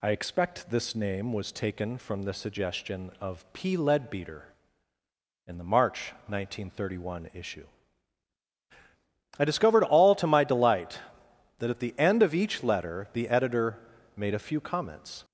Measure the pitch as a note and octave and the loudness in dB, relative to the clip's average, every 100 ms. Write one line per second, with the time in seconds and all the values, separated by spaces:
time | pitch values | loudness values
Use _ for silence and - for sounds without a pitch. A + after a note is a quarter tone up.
0 | G#2 G#2 - - F3 - - A#2 - A2+ | 0 -2 -2 -2 -2 -4 -4 -4 -2 -4
1 | G2+ F#2+ A#2 A2 F#2+ - G#2+ - G#2+ B2 | -2 -2 -2 -4 -6 -4 -4 -2 -6 -6
2 | - G2+ G2 F#2+ G#2+ G2 F#2 - - F#2+ | -6 -6 -4 -6 -8 -4 -4 -6 -8 -10
3 | F#2 - G2 F2 _ - F#3 F3+ D3 D3 | -10 -10 -10 -10 _ -8 -4 0 2 2
4 | B2 G2 E2 D#2 - _ _ _ _ _ | 0 -10 -10 -14 -18 _ _ _ _ _
5 | _ _ _ _ - F2 F2 A2+ A#2 - | _ _ _ _ -14 -12 2 2 2 -2
6 | - - - G2+ G2 - F#2 - G2 F#2 | -14 -16 -8 -6 -6 -10 -10 -6 -6 -6
7 | F2+ F2 E2 F2 - - D2 _ _ _ | -8 -10 -12 -14 -14 -14 -18 _ _ _
8 | _ _ _ _ _ _ _ - _ _ | _ _ _ _ _ _ _ -20 _ _
9 | _ _ _ - D3+ D3+ A3 A3 - D3+ | _ _ _ -2 -2 4 6 6 6 8
10 | G3 G3 E3 D3+ C#3 B2 A#2+ G#2+ G#2+ - | 8 6 4 4 4 4 6 4 -2 -14
11 | - - _ _ _ _ A#2+ A#2+ A#2+ - | -18 -20 _ _ _ _ -6 -4 -6 0
12 | D#3+ A3+ F#3+ D#3+ G#3+ - A#2+ G2 E2+ F2 | 2 4 4 2 -2 -2 0 0 -2 -8
13 | G2+ A#2 A#2 A#2+ B2+ A#2 A2+ A2 - - | -6 -6 0 2 2 0 0 -4 -20 -20
14 | _ - G2+ G#2 - D3+ - F3 A2+ D2+ | _ -6 -2 -2 -4 -6 -4 -6 -6 -12
15 | - - - | -16 -18 -18